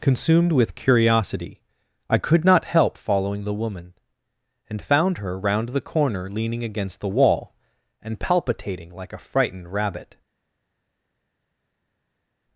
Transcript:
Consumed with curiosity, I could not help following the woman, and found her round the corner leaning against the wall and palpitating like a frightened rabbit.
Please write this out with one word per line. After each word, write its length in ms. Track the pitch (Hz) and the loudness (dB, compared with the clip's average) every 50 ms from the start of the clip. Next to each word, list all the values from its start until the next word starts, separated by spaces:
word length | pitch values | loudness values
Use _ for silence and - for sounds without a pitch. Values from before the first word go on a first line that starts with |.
Consumed 500 | - 139 131 - - - 160 170 170 175 | 2 2 0 2 2 4 4 4 4 4
with 220 | 165 135 117 - - | 4 2 2 2 -2
curiosity, 880 | - - - 127 117 113 113 113 113 101 - - 90 87 95 98 _ _ _ _ _ _ _ _ _ _ _ | -4 2 2 4 4 6 4 4 2 0 -2 -6 -8 -8 -10 -12 _ _ _ _ _ _ _ _ _ _ _
I 80 | 113 | 0
could 260 | 113 - - 160 165 156 | 0 2 2 2 4 6
not 220 | 185 185 110 - | 4 4 4 2
help 320 | - - 170 131 95 _ | 2 2 4 4 2 _
following 460 | - - - 101 98 95 98 101 101 101 | -4 -2 0 0 0 0 0 -2 -2 -4
the 100 | 104 104 | -4 -2
woman, 400 | 104 113 113 101 87 87 90 _ _ _ _ _ _ _ _ _ _ _ _ _ _ _ | -2 -4 -6 -6 -8 -12 -14 _ _ _ _ _ _ _ _ _ _ _ _ _ _ _
and 140 | _ 110 104 | _ -8 -8
found 380 | - - 143 147 170 190 180 - | 0 0 2 2 2 0 -2 -2
her 200 | 104 90 92 95 | -4 -4 -4 -2
round 300 | 95 101 101 107 117 117 | 0 0 0 0 -2 -2
the 140 | 127 139 | -4 -6
corner 480 | - - - 160 147 131 104 92 92 95 | -6 -2 -2 0 0 0 0 -4 -6 -6
leaning 340 | 98 110 113 113 117 117 120 | -4 -4 -4 -2 -4 -4 -6
against 380 | 110 101 107 98 95 - - | -6 -4 -4 -4 -4 -6 -6
the 60 | - 98 | -6 -4
wall 460 | 98 123 139 110 85 76 76 _ _ _ _ _ _ _ _ _ _ _ | 2 4 4 4 4 0 -4 _ _ _ _ _ _ _ _ _ _ _
and 160 | - 113 110 - | -10 -10 -8 -8
palpitating 760 | - - 175 180 - - 110 - - 101 92 82 85 85 87 | -2 0 0 0 0 -2 -6 -4 -6 -8 -8 -8 -10 -14 -12
like 180 | 90 92 - | -14 -12 -12
a 60 | - 92 | -12 -16
frightened 560 | - - - 131 131 92 - 92 87 85 92 | -16 -4 -2 0 0 0 -4 -10 -10 -6 -4
rabbit. 420 | 104 107 101 92 101 - _ - _ _ _ _ _ _ _ _ _ _ _ _ _ _ _ _ _ _ _ _ _ _ _ _ _ _ _ _ _ _ _ _ _ _ _ _ _ _ _ _ _ _ _ _ _ _ _ _ | -2 -2 -2 -4 -6 -12 _ -20 _ _ _ _ _ _ _ _ _ _ _ _ _ _ _ _ _ _ _ _ _ _ _ _ _ _ _ _ _ _ _ _ _ _ _ _ _ _ _ _ _ _ _ _ _ _ _ _